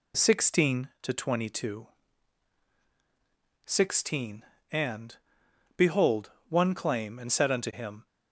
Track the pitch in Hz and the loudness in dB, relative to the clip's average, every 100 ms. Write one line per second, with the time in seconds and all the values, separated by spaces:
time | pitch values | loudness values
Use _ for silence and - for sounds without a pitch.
0 | _ - - 220 - - 147 127 135 _ | _ 0 2 4 2 2 2 0 -6 _
1 | - 123 - 117 110 - 117 107 117 _ | -6 -4 -2 -2 -4 -6 -6 -8 -14 _
2 | _ _ _ _ _ _ _ _ _ _ | _ _ _ _ _ _ _ _ _ _
3 | _ _ _ _ _ _ - - 190 - | _ _ _ _ _ _ -4 0 2 0
4 | - 147 113 107 - _ _ 156 143 110 | -2 -6 -6 -10 -18 _ _ -4 -2 -6
5 | 117 - _ _ _ _ _ - 175 180 | -12 -18 _ _ _ _ _ 2 2 6
6 | 160 110 - _ _ 165 180 185 165 120 | 4 4 -4 _ _ 2 2 0 -2 -2
7 | 107 120 123 - 143 127 117 117 113 107 | -4 -10 -6 0 2 2 -4 -8 -10 -12
8 | _ _ _ | _ _ _